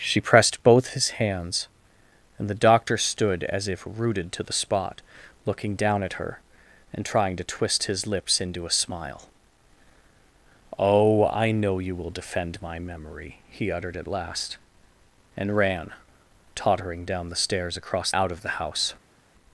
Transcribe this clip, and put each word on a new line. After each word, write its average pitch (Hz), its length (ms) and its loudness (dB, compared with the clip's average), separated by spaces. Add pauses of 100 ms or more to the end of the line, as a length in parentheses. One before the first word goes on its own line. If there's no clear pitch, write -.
She - 160 2
pressed - 440 6
both 123 300 8
his - 160 -2 (100)
hands, 95 480 -2 (720)
and 101 100 -4
the 101 60 -2
doctor 113 420 6
stood 98 500 0
as 101 200 -2
if 92 180 -6
rooted 98 460 -2
to - 120 -6
the - 80 -8
spot, - 500 -2 (440)
looking 104 300 -2
down 104 260 2
at 92 120 -4
her, - 260 -8 (520)
and - 140 -6
trying 98 300 0
to 87 80 -6
twist - 400 -2
his 95 240 -4
lips 98 340 0
into 90 240 -6
a 82 60 -6
smile. - 560 -4 (1500)
"Oh, 104 480 6
I 110 240 2
know 104 260 0
you 92 180 -4
will 85 140 -8
defend 87 540 -6
my 82 160 -8
memory," 78 580 -12 (140)
he 101 200 -4
uttered 87 240 -6
at 85 120 -8
last, 85 500 -6 (800)
and 101 180 -2
ran 95 360 0 (640)
tottering 90 500 -2
down 87 240 -6
the 87 120 -4
stairs 87 360 -2
across - 340 -4
out 95 200 2
of 82 120 -8
the - 180 -6
house. - 320 -4 (640)